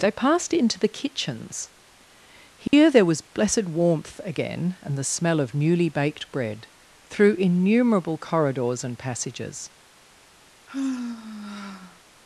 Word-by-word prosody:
They 195 Hz, +2 st, +3 dB
passed 310 Hz, +11 st, +1 dB
into 235 Hz, -, +2 dB
the 215 Hz, -, +3 dB
kitchens, 280 Hz, +7 st, -7 dB, 0.9 s
here 300 Hz, +3 st, +6 dB
there 240 Hz, -10 st, +7 dB
was 165 Hz, -4 st, 0 dB
blessed 215 Hz, +1 st, 0 dB
warmth 170 Hz, -1 st, -1 dB
again 180 Hz, 0 st, -5 dB
and 140 Hz, -2 st, -6 dB
the 135 Hz, -, -5 dB
smell 165 Hz, +3 st, 0 dB
of 135 Hz, -5 st, -3 dB
newly 165 Hz, +4 st, +2 dB
baked 150 Hz, 0 st, -4 dB
bread, 115 Hz, -5 st, -6 dB, 0.4 s
through 205 Hz, 0 st, +5 dB
innumerable 190 Hz, -1 st, +2 dB
corridors 135 Hz, -7 st, -1 dB
and 120 Hz, -3 st, -8 dB
passages. 125 Hz, +1 st, -8 dB
170 Hz, 115 wpm, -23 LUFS, 140-210 Hz, 0.9 s, there